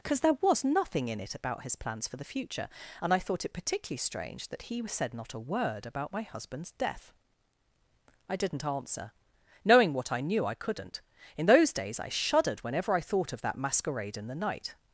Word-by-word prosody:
because 290 -4 0
There 315 -3 +5
was 375 -6 +5
nothing 270 - +2
in 110 -2 -4
it 95 - -7
about - - -5
his - - -2
plans 110 0 -5
for 125 - -11
the 140 - -9
future, 265 - -6 0.3
and 175 +2 +3
I 185 - +5
thought 185 -1 -3
it - - -7
particularly 375 - -3
strange - - -4
that - - -10
he 235 -1 -5
said 170 - -2
not 115 0 -10
a 110 - -8
word 135 - -2
about 140 +4 -6
my 210 +3 -3
husband's 130 - -10
death. - - -4 1.2
I 190 - -2
didn't 175 -7 -3
answer. 140 -2 -4 0.5
Knowing 225 - +10
what 130 -1 -3
I 120 - 0
knew, 205 +10 +1
I - - -1
couldn't. 220 -1 -6 0.3
In - - -2
those 320 -4 +9
days - - -4
I - - -6
shuddered 310 +2 +3
whenever 205 - 0
I 180 - +3
thought 185 +2 -1
of - - -8
that - - -2
masquerade 130 -6 -1
in 105 +2 -9
the 130 - -7
night. 210 +6 -4
175 Hz, 205 wpm, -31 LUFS, -, 1.2 s, Knowing